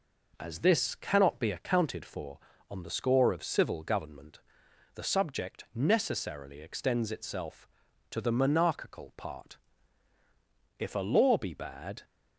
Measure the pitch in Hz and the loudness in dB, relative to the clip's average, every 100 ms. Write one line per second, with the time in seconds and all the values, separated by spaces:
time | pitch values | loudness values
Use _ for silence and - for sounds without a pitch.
0 | _ _ _ _ 85 82 143 165 - - | _ _ _ _ -10 0 4 4 0 -6
1 | - 202 190 - 110 87 - 185 160 82 | 2 6 6 4 -2 -2 2 2 2 -2
2 | - - 71 69 - _ _ 98 87 - | -8 -8 -8 -10 -20 _ _ -8 -6 -2
3 | 131 131 120 85 - - 147 82 80 104 | 4 6 6 2 0 0 2 0 0 -2
4 | 76 71 73 - _ _ _ _ _ - | -2 -12 -16 -20 _ _ _ _ _ -8
5 | - 190 175 135 92 - - 113 156 220 | -2 0 0 -2 -6 -10 -12 -2 2 2
6 | - 117 - 73 69 71 80 - 135 120 | 0 -4 -4 -8 -10 -12 -12 -4 0 0
7 | 107 104 - 95 82 - - _ _ _ | 0 -4 -6 -6 -6 -10 -20 _ _ _
8 | _ 123 113 117 135 156 175 - - - | _ -2 0 2 4 4 2 0 -10 -12
9 | 69 - - 69 - - _ _ _ _ | -14 -10 -8 -8 -12 -20 _ _ _ _
10 | _ _ _ _ _ _ _ _ 101 101 | _ _ _ _ _ _ _ _ -4 -2
11 | 95 151 262 175 95 - 76 67 80 107 | 2 4 4 2 -2 -6 -8 -8 -10 -10
12 | - _ _ | -14 _ _